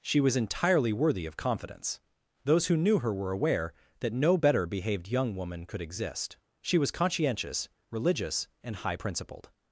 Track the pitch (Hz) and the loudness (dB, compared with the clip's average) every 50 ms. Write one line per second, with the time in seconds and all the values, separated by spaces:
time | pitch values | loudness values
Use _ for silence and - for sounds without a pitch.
0 | _ - - 147 139 135 117 131 113 101 - - - 180 185 156 123 117 107 110 | _ 2 2 4 4 4 4 2 0 -2 -2 0 2 4 4 4 4 2 0 2
1 | 147 160 120 92 82 80 78 - - 127 117 - - - - - - - - - | 2 0 2 0 -4 -6 -6 -4 -2 -2 -2 -2 -6 -12 -12 -10 -8 -8 -8 -8
2 | _ _ _ _ _ _ _ _ _ 135 151 170 - - 170 156 165 202 220 165 | _ _ _ _ _ _ _ _ _ 2 2 2 4 2 2 2 4 4 2 2
3 | 117 117 101 95 98 92 95 98 127 165 131 87 82 85 - _ _ _ _ _ | 2 0 -2 0 -2 -2 0 0 0 0 0 0 -2 -4 -8 _ _ _ _ _
4 | - 113 110 127 135 165 190 170 151 147 139 107 90 87 101 98 90 110 104 92 | -6 -4 0 2 4 4 4 6 4 4 4 4 0 0 -2 -4 -2 -2 -2 -2
5 | 85 95 117 127 135 120 98 92 92 87 87 85 85 - - 92 85 78 92 113 | -2 -2 -2 0 0 -2 -2 -4 -6 -6 -6 -8 -8 -8 -8 -8 -8 -8 -6 -6
6 | 110 82 - - - - - _ _ _ _ _ - - - 165 143 - - - | -6 -6 -6 -8 -10 -10 -12 _ _ _ _ _ -4 0 2 2 2 2 0 0
7 | 170 185 - - 160 139 117 - - 73 69 - - - _ _ _ _ - 113 | 0 0 2 0 0 0 0 -2 -4 -6 -6 -6 -8 -8 _ _ _ _ -6 0
8 | 120 170 180 123 95 78 - - - _ _ _ - 123 107 92 - 98 87 85 | 0 0 0 0 -2 -2 -4 -6 -6 _ _ _ -10 -10 -8 -4 -4 -4 -4 -2
9 | - 104 87 - 87 - 73 78 - - _ _ _ _ | -4 -6 -6 -6 -8 -10 -14 -18 -18 -20 _ _ _ _